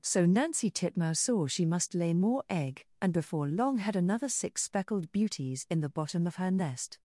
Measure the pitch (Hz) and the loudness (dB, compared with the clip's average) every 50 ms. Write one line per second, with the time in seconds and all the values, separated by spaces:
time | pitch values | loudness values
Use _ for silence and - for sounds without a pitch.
0 | - - - 196 175 175 185 226 294 330 311 - - 202 - - 180 170 - 180 | -2 0 2 4 6 6 6 4 4 2 0 -2 -2 -2 -2 0 -2 -2 0 0
1 | 165 160 160 - - - 240 208 156 135 - - 175 160 170 175 - - - 175 | 0 0 0 0 0 2 2 2 2 0 0 0 2 2 2 0 -2 -2 -2 0
2 | 170 170 170 175 185 220 247 269 - - 185 170 143 131 135 - - _ _ _ | 0 2 2 4 4 2 2 0 -2 -2 -2 -2 -2 -2 -6 -10 -16 _ _ _
3 | - 185 165 170 156 - - 156 147 143 156 196 247 277 269 226 196 214 208 190 | -2 0 0 0 -2 -2 -4 -2 -2 0 0 0 0 2 0 0 0 0 0 2
4 | 175 185 208 233 294 262 - - - - _ - - - - 196 190 - 220 196 | 2 2 2 0 -2 -4 -4 -4 -4 -4 _ -6 -6 -2 -2 -4 -2 0 -2 -2
5 | 165 - - 196 220 202 - - 139 131 131 131 - _ 175 165 151 139 - 160 | -2 -2 0 0 0 0 0 -4 -4 -4 -4 -6 -4 _ 0 0 0 0 -2 -4
6 | 156 147 - 175 170 175 - - 185 185 190 190 185 143 127 - - - - _ | -4 -2 0 0 0 -2 -2 -2 0 0 2 0 0 -2 -4 -6 -10 -12 -12 _
7 | _ _ _ | _ _ _